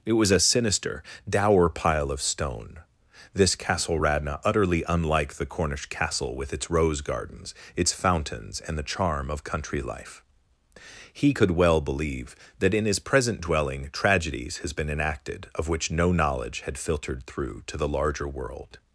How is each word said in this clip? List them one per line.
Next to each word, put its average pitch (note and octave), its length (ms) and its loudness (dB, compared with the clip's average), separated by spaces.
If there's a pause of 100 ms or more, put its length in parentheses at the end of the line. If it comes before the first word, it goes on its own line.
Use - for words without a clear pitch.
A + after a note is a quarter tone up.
It A2 100 0
was A2 180 6
a F#2+ 80 6
sinister, - 640 0 (260)
dour G2+ 400 6
pile D#2 400 2
of C#2 120 -4
stone, A1 580 -4 (560)
this F#2+ 200 6
Castle E2+ 440 0
Radna D2 480 0
utterly F#2+ 420 2
unlike D#2 460 2
the - 120 -4
Cornish C#2+ 420 -4
castle C2+ 480 -4
with C2+ 180 -6
its - 160 -8
rose D#2+ 320 2
gardens, - 520 -8 (220)
its F2+ 160 0
fountains C#2 720 -2
and D#2 160 -6
the D2+ 60 -4
charm D2+ 460 -2
of D2 140 -6
country D#2+ 380 -6
life. - 420 -10 (880)
He C#3+ 220 4
could G2+ 220 4
well E2 280 6
believe C#2 560 -4 (220)
that G#2 160 2
in G#2+ 100 2
his G2+ 140 2
present A#2+ 420 0
dwelling C#2+ 500 -2
tragedies E2 680 0
has D#2 160 -8
been D2+ 160 -2
enacted D2+ 640 -4
of D#2+ 120 -4
which E2 240 -2
no E2+ 220 4
knowledge C2+ 540 0
had C2+ 120 -6
filtered D2 480 -4
through - 420 -8
to - 100 -10
the D2 100 -2
larger C#2+ 400 -2
world. C2+ 520 -10 (140)